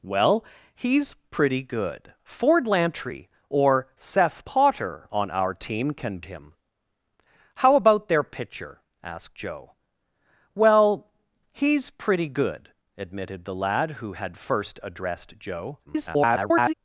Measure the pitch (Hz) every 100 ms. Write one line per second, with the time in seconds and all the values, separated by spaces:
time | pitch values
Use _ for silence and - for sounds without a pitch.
0 | 92 98 117 214 - - _ _ 247 277
1 | 285 - _ - 139 131 131 117 92 65
2 | - _ _ - 254 339 233 190 170 -
3 | 123 67 - _ _ 143 139 131 127 _
4 | - 196 170 - - 262 277 - 98 76
5 | - 107 101 90 95 92 - 110 139 143
6 | 120 92 - 82 73 _ _ _ _ _
7 | _ _ _ _ _ - 262 277 196 214
8 | - 156 143 - 120 - 73 - _ _
9 | 85 85 - - 98 76 65 _ _ _
10 | _ _ _ _ _ 196 220 214 208 202
11 | _ _ _ _ _ - 285 294 - -
12 | - 185 160 131 113 67 _ _ _ -
13 | 92 98 90 95 90 92 95 107 160 139
14 | 113 95 95 85 - 117 101 - 101 90
15 | 92 87 - - - 87 101 147 - 311
16 | - 160 - - - 339 247 320